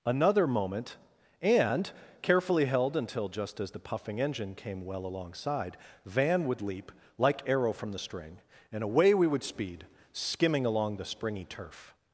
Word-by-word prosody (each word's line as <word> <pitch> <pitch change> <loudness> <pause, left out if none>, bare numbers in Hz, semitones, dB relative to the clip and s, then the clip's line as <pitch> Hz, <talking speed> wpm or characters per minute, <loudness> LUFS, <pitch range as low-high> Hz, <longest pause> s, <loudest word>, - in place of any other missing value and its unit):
Another 165 - +5
moment, 105 -2 -2 0.4
and, - - +4 0.3
carefully 180 -4 +4
held 130 +3 +1
until 110 -7 -3
just 100 +3 -7
as 100 -3 -4
the - - -11
puffing 110 0 -7
engine 120 -9 -2
came 95 -4 -9
well 95 0 -7
alongside, 95 - -5 0.3
Van 160 +7 +2
would 125 -4 -2
leap 100 -2 -7 0.3
like 135 +3 +2
arrow 130 -3 +3
from 105 0 -8
the 95 - -7
string, 90 0 -9 0.3
and 110 0 -6
away 160 - +6
we 180 -4 +5
would 140 -4 0
speed, 90 -8 -7 0.3
skimming 150 -6 +1
along 105 -2 0
the 95 - -8
springy 105 -5 -5
turf. - - -14
110 Hz, 160 wpm, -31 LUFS, 95-140 Hz, 0.4 s, away